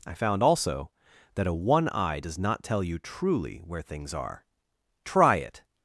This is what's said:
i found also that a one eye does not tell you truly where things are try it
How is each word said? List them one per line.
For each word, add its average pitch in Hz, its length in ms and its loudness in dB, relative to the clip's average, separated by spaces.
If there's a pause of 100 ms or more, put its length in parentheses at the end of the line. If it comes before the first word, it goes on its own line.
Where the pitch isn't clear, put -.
i 82 100 -10
found 101 320 0
also 76 460 2 (440)
that 98 120 0
a 87 60 0
one 127 380 2
eye 80 300 -2
does 78 200 -8
not 101 260 -2
tell 104 200 0
you 85 160 -4
truly 92 640 -2
where 85 200 -8
things 73 320 -10
are 55 320 -8 (600)
try 143 320 6
it - 280 -10 (200)